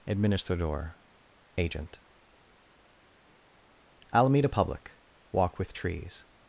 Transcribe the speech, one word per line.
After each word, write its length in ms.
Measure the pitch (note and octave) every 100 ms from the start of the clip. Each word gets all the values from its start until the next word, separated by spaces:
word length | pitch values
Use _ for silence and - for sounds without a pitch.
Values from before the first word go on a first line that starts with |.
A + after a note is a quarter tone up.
| -
Administrador 880 | G2+ G#2 G2 - F2 E2 C#2+ D#2+ - _ _ _ _ _ -
Agent. 420 | E2+ D#2 D#2 - _ _ _ _ _ _ _ _ _ _ _ _ _ _ _ _ _ _ _ _ -
Alameda 360 | A#2 C3 C#3 C3+
Public 440 | - F2 - - - _ _ _
walk 260 | F#2+ F2+ -
with 140 | F#2
trees. 540 | - F#2 E2+ E2 - - _